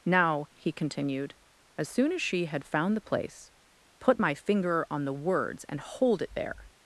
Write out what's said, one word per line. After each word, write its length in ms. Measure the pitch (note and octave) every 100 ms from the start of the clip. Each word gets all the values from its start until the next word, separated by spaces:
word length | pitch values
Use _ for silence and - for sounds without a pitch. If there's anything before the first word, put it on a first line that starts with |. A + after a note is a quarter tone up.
Now,' 420 | - F3+ E3 D3+ D3+
he 160 | - E3
continued, 640 | - D3+ D3 C#3+ C3+ C#3 - _ _ _ -
as 100 | D3+
soon 240 | - C#4+
as 120 | F4+
she 220 | - F3+
had 200 | E3 D3
found 320 | - D#3 F3+ G#3+
the 100 | -
place, 440 | - - - - _ _ _ _ _
'put 180 | - A#3+
my 160 | F3
finger 500 | C#3+ - G3+ F3+ E3 -
on 160 | D3
the 80 | C#3
words 500 | C#3 D#3 E3+ A#2 -
and 140 | - D3
hold 440 | - - B3+ G3
it 100 | -
there!' 380 | - - - - _